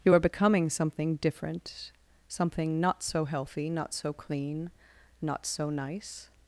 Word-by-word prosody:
You 185 -2 +10
are 175 - +12
becoming 180 0 +5
something 155 0 0
different, 80 - -3 0.4
something 160 -2 0
not 180 +2 +2
so 160 -2 +1
healthy, 150 +1 -3
not 160 -2 -3
so 150 - -2
clean, 150 +3 -5 0.5
not 155 -3 -3
so 150 -1 -1
nice. 140 - -6
155 Hz, 140 wpm, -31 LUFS, 145-165 Hz, 0.5 s, are